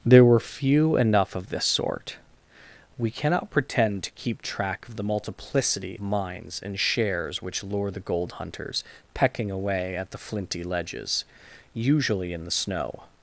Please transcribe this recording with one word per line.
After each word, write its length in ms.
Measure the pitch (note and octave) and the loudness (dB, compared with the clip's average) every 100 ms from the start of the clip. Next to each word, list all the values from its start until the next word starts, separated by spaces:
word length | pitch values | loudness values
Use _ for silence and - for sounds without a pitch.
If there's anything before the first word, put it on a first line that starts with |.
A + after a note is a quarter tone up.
There 220 | A#2 B2+ | 10 10
were 140 | A#2+ A#2 | 12 8
few 580 | - - C3+ D3 D#3+ D#3 | 2 -2 2 4 4 4
enough 380 | A2+ G#2 F#2+ | 4 4 2
of 160 | F#2 F#2 | -4 -6
this 140 | - | -4
sort. 520 | - - - - - - - - _ - - - - - | 0 0 -2 -4 -10 -16 -20 -20 _ -20 -20 -20 -20 -4
We 140 | A#2 | -4
cannot 400 | - D3 F3 G#3 | 0 0 0 0
pretend 500 | D3 B2+ - A2 G2 | -2 0 2 2 0
to 80 | - - | -8 -6
keep 240 | B2+ A2 | -6 -4
track 460 | - - G2 G2 - | -6 -4 -4 -4 -10
of 60 | |
the 80 | G#2+ | -6
multiplicity 960 | G#2 G#2+ - - - C#3 - - F#2 G#2 | -2 -2 -4 -12 -2 -2 0 -4 -6 -8
mines 600 | G2+ G#2 F#2 F2+ E2 - | -2 -2 -2 -8 -12 -10
and 160 | G2+ G2 | -8 -4
shares 640 | - - G#2+ F2 D#2 - | -2 0 0 0 -4 -6
which 220 | F2+ - | -8 -8
lure 300 | G2 G2+ G2+ | -4 -4 -4
the 80 | F#2+ | -6
gold 320 | G2 F2 F2 - | -2 -2 -2 -6
hunters, 440 | E2+ - - - - - _ | -10 -10 -8 -8 -10 -20 _
pecking 380 | - C3 - G#2 | 0 0 0 -4
away 420 | F#2+ G2 F#2+ F#2 F2+ | -2 -2 -2 -2 -4
at 120 | F#2+ | -8
the 60 | - | -12
flinty 460 | - G#2+ F2+ E2+ | -8 -8 -6 -8
ledges, 640 | F2 F2 E2 A#1+ G1+ - - - - - _ | -4 -4 -4 -10 -6 -6 -6 -20 -20 -20 _
usually 600 | A#2 A#2+ D3+ B2+ G2+ F2+ | -2 2 2 2 -2 -2
in 140 | E2+ E2+ | -6 -6
the 60 | |
snow. 560 | - - F2+ B1+ - - _ | -4 -4 -4 -4 -8 -18 _